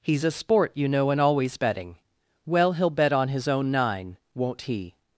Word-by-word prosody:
He's 155 -3 -1
a 165 - +2
sport, 190 +3 +2
you 145 -1 -2
know, 140 0 +1
and 140 +1 +1
always 135 -3 +2
betting." 90 -7 -4 0.5
"Well, 175 +2 +3
he'll 175 0 +1
bet 150 -2 +2
on 130 -1 +2
his 135 -1 -4
own 135 -1 0
nine; 100 -9 -2 0.2
won't 125 -1 -5
he?" 95 -8 -7
135 Hz, 195 wpm, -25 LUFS, 125-150 Hz, 0.5 s, Well